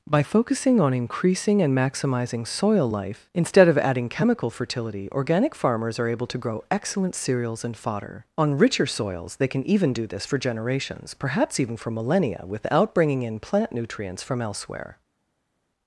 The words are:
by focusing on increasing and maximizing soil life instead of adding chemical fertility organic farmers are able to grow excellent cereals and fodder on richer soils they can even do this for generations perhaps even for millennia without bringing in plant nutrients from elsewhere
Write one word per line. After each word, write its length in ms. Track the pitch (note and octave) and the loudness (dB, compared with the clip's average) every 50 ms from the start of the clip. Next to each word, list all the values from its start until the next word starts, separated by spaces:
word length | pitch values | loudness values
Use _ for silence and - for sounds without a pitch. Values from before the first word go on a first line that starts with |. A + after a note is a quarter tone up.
| _ | _
by 160 | - D3+ D3 C#3 | 2 2 2 2
focusing 580 | - - G#3+ B3 - C#4 - - C4 B3+ A3+ | 4 2 2 2 2 -2 0 2 4 4 6
on 140 | D#3 C3+ B2+ | 4 4 2
increasing 680 | B2 A#2+ A2+ - - - F#3 F#3 F#3 - G#3+ G#3 G3+ | 0 -2 -4 -4 0 2 2 2 2 2 2 2 4
and 160 | F3+ C#3 C3 | 4 2 2
maximizing 720 | C3 C3 C#3 - - - C#3 C3 B2 B2 A#2+ - A#2 A2+ | 2 0 0 -2 -2 -2 -2 -2 -2 -2 -4 -4 -6 -6
soil 420 | - - - G3+ G#3 A3 G3 C#3 | -6 -4 0 2 2 4 4 2
life 420 | A#2 G#2 G2+ G2 G2 - - _ _ - | 2 0 -4 -4 -6 -10 -12 _ _ -2
instead 320 | F3 E3 - - G3 F#3 | -2 -2 6 8 8 10
of 100 | E3+ D3+ | 10 8
adding 320 | C3+ - C3+ C3 B2+ A#2+ A#2 | 4 4 2 2 0 -2 -4
chemical 400 | - - G#3 A#3+ A#3 - - A#2 | -2 0 2 2 2 2 -2 -4
fertility 640 | - - B2 - - B2+ A2+ A2+ G2+ G2+ G2 - | -2 -4 -6 -4 -4 -4 -4 -4 -6 -8 -10 -4
organic 460 | - C3+ C3+ - E3 F3+ B3 D#4+ - | -4 -2 0 2 2 2 2 0 -2
farmers 420 | - - C#3 A#2+ A2+ A2+ A2+ A2+ - | 0 0 0 2 2 -2 -2 -2 -2
are 80 | A#2 | -2
able 200 | A#2 A#2 A#2 B2 | -2 0 -2 -4
to 120 | - - C3 | -6 -6 -4
grow 240 | A2+ A#2+ A2 - - _ | -4 -4 -6 -6 -4 _
excellent 460 | - G#3 - - - G3+ F#3 F3+ - | -4 -4 -4 -4 -2 -2 -2 -2 -4
cereals 480 | - - - B2+ B2 A#2+ A#2 A2+ A2+ - | -4 -4 -2 -2 0 -2 -4 -4 -6 -6
and 100 | A#2+ A2+ | -8 -8
fodder 500 | - - B2 G#2+ G2+ - - - A2+ - _ _ | -6 -6 -4 -4 -4 -8 -10 -16 -16 -18 _ _
on 200 | - D#3 D3 C#3 | 0 2 2 6
richer 300 | C#3 G3+ C4 - - D#3 | 4 4 4 4 2 0
soils 480 | C3+ - - A2+ G2+ F2+ E2+ F2 F2+ - | -2 0 -4 -4 -4 -4 -6 -8 -12 -2
they 120 | _ C3+ C3 | _ -2 0
can 160 | - C3+ | 0 -4
even 320 | B2+ C#3 G3 G#3+ F#3+ C#3 B2 | 0 2 2 2 4 2 0
do 120 | A#2 A2+ | -2 -4
this 200 | G#2 - G2 - | -6 -6 -10 -4
for 100 | - D3 | -2 -2
generations 760 | C3 - B2+ A#2 A2 A2+ B2 C3 C3+ - - - - - - - | -2 0 -2 -4 -2 -4 -2 -4 -4 -4 -6 -10 -12 -12 -16 -10
perhaps 440 | _ - C3+ C3+ G3+ D4 - - - | _ -4 -2 0 0 0 0 0 -4
even 200 | C3+ A2 A#2 A2 | -2 -2 -4 -6
for 120 | - A#2+ | -6 -6
millennia 540 | A2+ A2+ A2+ B2 E3 G3 E3+ A#2+ F2 - - | -6 -4 0 2 2 2 2 0 -2 -6 -8
without 460 | F2+ G2+ A2 - - C3+ D#3 G#3 A3 | -8 -8 -6 -4 0 2 2 2 2
bringing 300 | _ F#3 E3 D3+ C#3 C3 | _ 2 2 2 2 0
in 180 | B2 A2+ A2 A2 | -2 -4 -6 -8
plant 320 | - - - G3+ A3+ - | -6 -2 0 0 0 0
nutrients 500 | - A#2+ A#2 A2 - - G#2 F#2 F#2+ G2 | -4 -6 -6 -6 -8 -8 -8 -8 -8 -10
from 200 | - - C3+ A#2+ | -6 -6 -4 -4
elsewhere 560 | A#2 G#2+ G2+ - - - - - - - - _ _ _ _ _ _ _ _ _ _ _ _ _ _ _ _ _ _ | -4 -6 -6 -8 -10 -10 -10 -10 -10 -14 -16 _ _ _ _ _ _ _ _ _ _ _ _ _ _ _ _ _ _